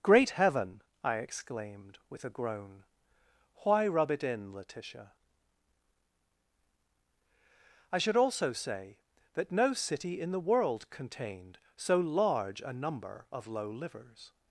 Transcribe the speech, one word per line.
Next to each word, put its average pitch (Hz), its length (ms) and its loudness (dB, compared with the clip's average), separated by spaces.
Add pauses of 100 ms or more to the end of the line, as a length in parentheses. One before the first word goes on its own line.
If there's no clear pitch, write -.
"Great 240 280 8
Heaven!" 113 500 2 (220)
I 117 140 0
exclaimed 101 800 -10 (100)
with - 160 -12
a 123 60 -8
groan, 101 540 -6 (720)
"why 214 300 2
rub 160 220 2
it 147 140 -2
in, 110 280 -4
Letitia? 101 640 -14 (2750)
I 185 80 0
should 214 180 2
also 240 340 4
say 101 460 -6 (380)
that 170 160 -2
no 240 240 4
city 175 440 -4
in 170 120 -4
the 185 80 -2
world 175 500 0
contained 101 680 -10 (180)
so 180 220 2
large 151 600 0
a 131 120 -8
number 123 580 -8
of 120 160 -8
low 107 220 -4
livers." 113 640 -12 (180)